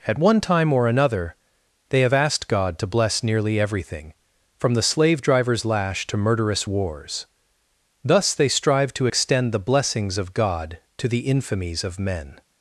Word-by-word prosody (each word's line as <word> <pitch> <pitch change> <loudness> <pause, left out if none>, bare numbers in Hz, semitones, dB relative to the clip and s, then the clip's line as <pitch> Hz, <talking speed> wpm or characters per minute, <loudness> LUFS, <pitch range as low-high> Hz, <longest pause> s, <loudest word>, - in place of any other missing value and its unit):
At - - -1
one 210 +7 +5
time 165 -6 +2
or 125 -2 +3
another, 115 - 0 0.5
they 135 - +3
have 130 +1 +3
asked 145 +2 +2
God 95 -4 -2
to 115 - -4
bless 110 +3 0
nearly 110 -1 0
everything, 95 -7 -5 0.4
from 130 - 0
the 115 - +1
slave 155 +4 +3
driver's 125 -5 +1
lash 100 -5 -2
to 115 - -4
murderous 105 -1 0
wars. 95 -8 -5 0.8
Thus 200 -1 +4
they 145 -4 +2
strive 140 -1 +2
to 130 - 0
extend 125 0 +1
the 115 - 0
blessings 105 -4 0
of 95 -2 -6
God 85 -6 -3 0.2
to 130 - -2
the 120 +3 -3
infamies 105 -11 -2
of 95 -1 -8
men. 90 -8 -7
115 Hz, 165 wpm, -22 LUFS, 95-135 Hz, 0.8 s, one